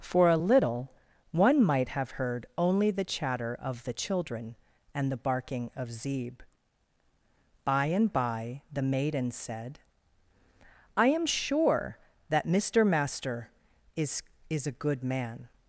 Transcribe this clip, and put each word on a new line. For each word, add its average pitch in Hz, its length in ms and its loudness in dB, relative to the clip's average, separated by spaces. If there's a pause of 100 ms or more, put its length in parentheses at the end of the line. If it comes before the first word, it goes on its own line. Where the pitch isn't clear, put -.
For 180 280 4
a 165 80 6
little, 160 540 2 (420)
one 240 300 6
might 139 280 4
have 135 220 -4
heard 123 460 -4
only 190 320 2
the 190 140 -2
chatter 123 580 -4
of 127 220 -6
the 120 100 -6
children 120 640 -4 (400)
and 139 160 0
the 127 60 -4
barking 127 580 -4
of 123 160 -6
Zeb. 123 480 -8 (1200)
By 139 220 2
and 196 260 2
by 120 600 -2
the 139 100 -2
maiden 135 480 0
said, 120 500 -10 (1160)
"I 254 120 4
am 330 180 2
sure - 720 0 (320)
that 151 160 0
Mister 208 400 2
Master 139 640 0 (480)
is 156 240 -4 (260)
is 151 180 -4
a 135 60 -2
good 135 320 -2
man." 127 460 -4 (180)